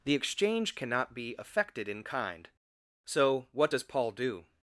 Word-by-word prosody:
The 145 - +3
exchange 210 +8 +1
cannot 125 -1 -1
be 120 0 -7
effected 210 -1 -1
in 105 +1 -6
kind, 95 -10 -4 0.6
so 135 -1 +3
what 155 +1 +4
does 130 - +1
Paul 125 -5 -1
do? 125 -9 -3
130 Hz, 155 wpm, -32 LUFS, 120-145 Hz, 0.6 s, what